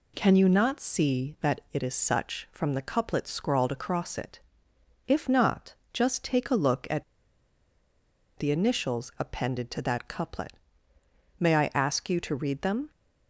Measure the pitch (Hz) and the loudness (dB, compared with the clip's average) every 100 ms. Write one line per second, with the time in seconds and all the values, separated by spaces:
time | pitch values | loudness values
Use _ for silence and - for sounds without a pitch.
0 | _ - 202 190 190 185 247 285 - - | _ 2 6 6 6 6 2 0 0 2
1 | 147 127 135 156 151 - _ 143 127 - | 2 0 -4 -2 0 0 _ -4 -2 -2
2 | - 120 - - - - 147 135 - - | 0 -2 -2 -12 -12 -4 -2 -2 -2 -4
3 | - 147 - - - 139 127 131 - 175 | 0 -4 -4 -8 0 0 0 -2 -4 -4
4 | 170 - - - _ _ _ _ _ _ | -4 -8 -10 -16 _ _ _ _ _ _
5 | - 277 - 262 196 - - - _ - | 0 0 2 2 2 0 -14 -20 _ -2
6 | 254 - - 254 - 240 139 120 - 151 | -2 -2 -2 -2 0 2 2 0 -2 -6
7 | - _ _ _ _ _ _ _ _ _ | -6 _ _ _ _ _ _ _ _ _
8 | _ _ _ _ 143 147 214 - - 120 | _ _ _ _ -2 2 2 0 -2 -4
9 | - - 131 - 127 123 120 - 131 120 | -6 -10 -8 -4 -2 -2 -6 -6 -2 -4
10 | - - 165 - 80 _ _ _ _ _ | -4 -8 -6 -6 -10 _ _ _ _ _
11 | _ _ _ _ 170 156 147 147 135 - | _ _ _ _ 2 4 2 0 0 -2
12 | - 175 - 139 143 139 190 220 302 _ | -2 -4 -2 -4 -2 -2 -2 -2 -6 _
13 | _ _ | _ _